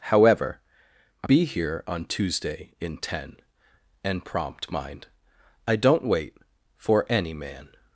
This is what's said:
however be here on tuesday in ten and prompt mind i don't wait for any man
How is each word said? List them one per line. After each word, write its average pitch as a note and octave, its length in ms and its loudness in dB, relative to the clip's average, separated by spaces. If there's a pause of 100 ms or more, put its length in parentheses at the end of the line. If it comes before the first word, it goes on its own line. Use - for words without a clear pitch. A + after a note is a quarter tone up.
however G#2+ 540 4 (680)
be D#3+ 180 6
here D#2+ 420 -4
on E2+ 180 -6
tuesday - 760 -4
in E2 180 -8
ten C#2 400 -10 (680)
and F#2 220 -4
prompt - 460 -6
mind C#2+ 360 -8 (600)
i A2+ 80 2
don't B2+ 280 2
wait F2 320 -2 (420)
for - 300 2
any F2+ 260 -2
man C#2+ 360 -12 (260)